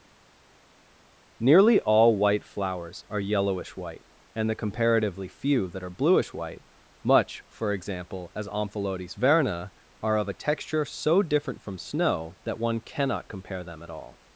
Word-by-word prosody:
Nearly 190 - +8
all 110 +1 +6
white 105 +1 +2
flowers 90 -3 -6
are 105 - -2
yellowish 100 -2 -1
white, - - -10 0.3
and 110 0 -1
the 110 - -1
comparatively 110 -3 0
few 135 -6 0
that 95 +1 -9
are 90 - -7
bluish 90 - +2
white, - - -8 0.4
much, - - +3
for 105 -2 -3
example, 90 -2 -7
as 105 -1 -6
Omphalodes 100 -3 -4
verna, 125 - +2 0.3
are 110 0 +1
of 105 - -1
a 100 - -3
texture 150 0 -2
so 165 +8 +2
different 150 -5 -2
from 95 -3 -8
snow 90 - -2
that - - -5
one 115 0 -1
cannot 135 +3 -3
compare 95 -2 -8
them 85 -2 -12
at 85 - -14
all. 80 -1 -13
105 Hz, 150 wpm, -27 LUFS, 95-115 Hz, 0.4 s, Nearly